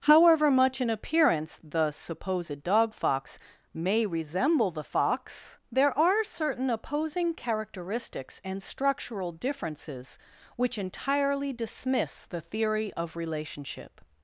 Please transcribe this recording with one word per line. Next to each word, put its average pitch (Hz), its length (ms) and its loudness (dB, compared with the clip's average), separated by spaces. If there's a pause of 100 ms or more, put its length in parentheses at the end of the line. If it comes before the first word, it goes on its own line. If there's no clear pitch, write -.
However 311 440 8
much 262 320 4
in 240 80 0
appearance 214 720 2
the 156 280 0
supposed 165 720 -6
dog 214 320 2
fox 139 420 -2 (340)
may 202 360 0
resemble 180 640 2
the 156 120 -6
fox, - 760 -2 (120)
there 269 240 2
are 381 280 4
certain 262 480 -2
opposing 320 640 -2
characteristics 208 1080 -6
and 190 200 -4
structural 240 680 -2
differences 160 840 -6 (380)
which 240 240 0
entirely 277 760 0
dismiss 233 720 -2
the 170 160 -8
theory 214 540 -2
of 170 240 -4
relationship. 151 840 -6 (240)